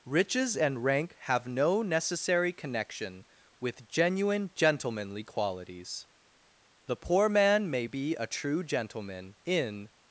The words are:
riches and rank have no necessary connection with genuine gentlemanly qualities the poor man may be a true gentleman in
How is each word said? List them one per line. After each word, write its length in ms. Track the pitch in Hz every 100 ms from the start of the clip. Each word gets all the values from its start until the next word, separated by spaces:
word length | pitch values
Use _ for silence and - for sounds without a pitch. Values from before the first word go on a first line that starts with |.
riches 520 | - 151 196 247 262 208
and 260 | 151 131
rank 320 | 131 139 170 -
have 260 | - 127 123
no 360 | 123 151 202
necessary 680 | 214 165 - 175 - 175 175
connection 720 | 175 143 117 107 - 101 92 - _ _ _
with 280 | 123 - 117
genuine 640 | 156 175 190 202 202 196
gentlemanly 680 | - 156 147 131 110 101 101
qualities 840 | 110 - 101 92 87 90 90 - - _ _ _ _ _ _ _ -
the 80 |
poor 340 | 123 - 180 214
man 400 | 208 202 208 196
may 160 | 131
be 320 | 117 135 143
a 140 | 160 113
true 340 | - 143 156
gentleman 720 | 160 135 110 113 98 92 95 -
in 460 | - 180 120 104 104 _ _